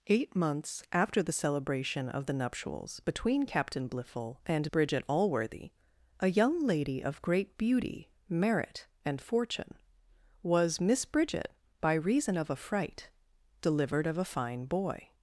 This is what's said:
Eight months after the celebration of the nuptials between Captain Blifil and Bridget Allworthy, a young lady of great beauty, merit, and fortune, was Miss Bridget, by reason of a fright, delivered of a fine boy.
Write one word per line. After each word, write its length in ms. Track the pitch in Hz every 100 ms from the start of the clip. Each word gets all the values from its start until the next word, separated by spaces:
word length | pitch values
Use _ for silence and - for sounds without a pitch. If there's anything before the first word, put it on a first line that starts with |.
| -
Eight 280 | 214 294
months 460 | 185 160 147 - - -
after 300 | 175 196 214
the 100 | 170
celebration 760 | - 151 143 139 135 127 147 127
of 160 | 135
the 80 | 139
nuptials 680 | 143 123 - - 67 - -
between 440 | - - 226 277
Captain 420 | 277 156 - 143 127
Blifil 500 | 123 123 123 113 120 -
and 240 | 156 151
Bridget 380 | 160 147 135 -
Allworthy, 640 | 147 202 127 110 - - _ _ _ _ _
a 80 | 190
young 360 | 185 233 339
lady 380 | 277 156 143 131
of 180 | - 139
great 360 | - 180 196 -
beauty, 520 | 220 254 - - - _ _
merit, 580 | 170 208 196 - - - _
and 160 | 147 139
fortune, 540 | - 233 240 - - - _ _ _ _ _ _
was 360 | 175 170 170 -
Miss 260 | 175 262 -
Bridget, 460 | - 320 - - _ _ _
by 140 | 156
reason 440 | 160 170 269 285 180
of 120 | 151
a 60 | 139
fright, 540 | - 208 160 - - _ _ _ _ _
delivered 440 | 170 151 139 143 156
of 100 | 160
a 80 |
fine 420 | 185 139 120 123 127
boy. 440 | 175 190 - - _